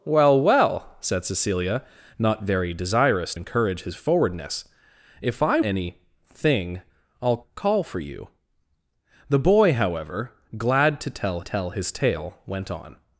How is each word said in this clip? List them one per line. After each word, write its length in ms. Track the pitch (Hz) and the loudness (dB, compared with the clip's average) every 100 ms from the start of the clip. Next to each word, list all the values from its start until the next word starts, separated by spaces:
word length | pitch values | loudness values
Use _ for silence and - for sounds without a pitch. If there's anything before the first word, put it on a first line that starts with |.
"Well, 360 | - 151 147 139 | 2 4 6 6
well," 560 | 156 269 175 90 - - | 6 4 4 0 -10 -10
said 260 | - 92 | -4 -4
Cecilia, 580 | - 95 107 92 90 117 - - - - | -2 -4 -2 -2 -2 -4 -6 -20 -20 -2
not 260 | 110 110 | 0 0
very 300 | 101 92 90 | 0 0 -2
desirous 640 | 87 90 113 139 95 82 | -4 -2 2 2 2 -2
encourage 500 | 85 85 117 107 90 | -10 -4 -2 0 -2
his 120 | - - | -8 -6
forwardness, 720 | - 175 113 87 73 - - _ _ _ _ - | -2 0 0 -2 -10 -12 -12 _ _ _ _ -6
"if 200 | 120 - | -6 -2
I 180 | 156 302 | 0 2
any 380 | 113 95 87 - _ _ _ | 0 -2 -4 -10 _ _ _
thing, 560 | - 156 123 87 90 _ _ _ _ | -2 0 0 -2 -8 _ _ _ _
I'll 260 | 123 117 _ | -2 -2 _
call 280 | - 202 214 | -4 0 0
for 180 | 165 90 | -2 -8
you." 280 | 71 64 - _ _ _ _ _ _ _ _ _ - | -8 -12 -14 _ _ _ _ _ _ _ _ _ 0
The 100 | 139 | 2
boy, 340 | 135 208 202 | 6 6 6
however, 600 | 120 98 82 78 87 123 _ _ 110 | 4 0 -2 -6 -8 -8 _ _ -4
glad 440 | 117 135 151 143 | 0 2 2 0
to 100 | 143 | -10
tell 300 | - 101 87 | -4 -4 -4
tell 300 | - 104 90 | -4 -4 -4
his 220 | 101 90 | -4 -6
tale, 480 | - 131 82 80 - - | -2 0 0 -8 -14 -8
went 260 | 95 95 | -8 -6
on. 260 | 80 80 - _ | -10 -10 -20 _